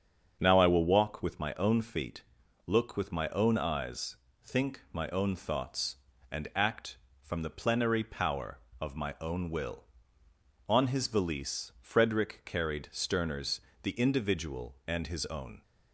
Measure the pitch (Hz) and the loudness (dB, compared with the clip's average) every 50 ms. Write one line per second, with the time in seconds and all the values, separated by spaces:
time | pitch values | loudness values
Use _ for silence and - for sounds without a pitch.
0 | _ _ _ _ _ _ _ _ 87 92 95 95 90 90 90 85 82 85 92 104 | _ _ _ _ _ _ _ _ 6 8 8 10 8 8 6 6 6 6 6 6
1 | 107 107 - - - 85 - - 78 73 - - 95 107 113 117 110 - - 82 | 6 4 -2 -4 -4 -6 -4 -2 -6 -4 -2 0 2 2 2 2 0 -2 -4 -4
2 | 67 57 - - - _ _ _ _ _ _ _ _ - 92 113 117 - - 104 | -4 -4 -10 -16 -20 _ _ _ _ _ _ _ _ 2 2 2 2 0 -4 -6
3 | 95 - 87 82 80 - - 95 107 113 113 101 73 82 78 71 64 62 62 - | -4 -2 -2 -2 -2 -2 0 2 2 2 2 2 0 -2 -2 -2 -4 -6 -8 -10
4 | - - - _ _ _ _ _ _ - - 127 135 139 135 - - _ - 85 | -10 -12 -12 _ _ _ _ _ _ -4 -2 -2 -2 -2 -6 -10 -20 _ -6 -6
5 | 80 - - 95 101 101 92 87 - - 76 69 62 - - - - - - - | -4 -2 -2 -2 0 0 -2 -4 -4 -4 -4 -4 -4 -6 -8 -8 -8 -8 -8 -12
6 | _ _ _ _ - - 71 76 76 - _ 95 101 110 110 - - - - - | _ _ _ _ -14 -10 -8 -8 -8 -4 _ 0 0 0 -2 -6 -16 -16 -18 -18
7 | - _ - _ _ - - 82 80 78 - - - 117 117 123 120 117 113 110 | -20 _ -20 _ _ -6 -4 -4 -4 -6 -8 -2 0 0 2 2 2 2 0 0
8 | 110 - - - 95 80 71 69 60 50 - - - _ - - 80 73 67 78 | -2 -6 -4 -2 -2 -2 -2 -2 -6 -8 -12 -16 -20 _ -10 -8 -8 -6 -6 -6
9 | 76 71 71 - 82 82 85 92 90 82 80 80 69 62 - - - _ _ - | -6 -6 -6 -6 -6 -4 -4 -4 -4 -4 -4 -4 -4 -4 -8 -10 -16 _ _ -20
10 | _ _ _ _ _ _ _ _ _ _ _ _ _ - 107 123 135 123 135 135 | _ _ _ _ _ _ _ _ _ _ _ _ _ 2 4 4 4 4 0 -2
11 | 120 - 107 104 92 82 78 69 71 - - - - - _ - - - - 113 | -2 0 0 2 2 2 -2 -4 -6 -8 -8 -8 -10 -12 _ -20 -20 2 4 6
12 | 113 113 110 110 104 - - - _ - - 87 82 78 76 76 69 - - - | 6 6 4 0 0 -2 -6 -18 _ -4 -2 -2 0 0 -2 -4 -8 -10 -8 -8
13 | - - 98 90 85 80 73 69 69 - - - _ - _ _ - 98 - 113 | -4 -2 0 0 0 0 -2 -4 -4 -6 -6 -8 _ -20 _ _ -6 -6 0 2
14 | 120 135 135 135 104 98 98 82 85 78 67 62 60 62 - - _ - 85 85 | 2 2 2 2 0 0 -2 -2 -2 -6 -6 -8 -8 -10 -14 -12 _ -4 -4 -4
15 | 80 80 85 78 - - 78 73 65 60 53 53 _ _ _ _ _ _ | -4 -4 -6 -6 -6 -6 -6 -8 -8 -10 -14 -18 _ _ _ _ _ _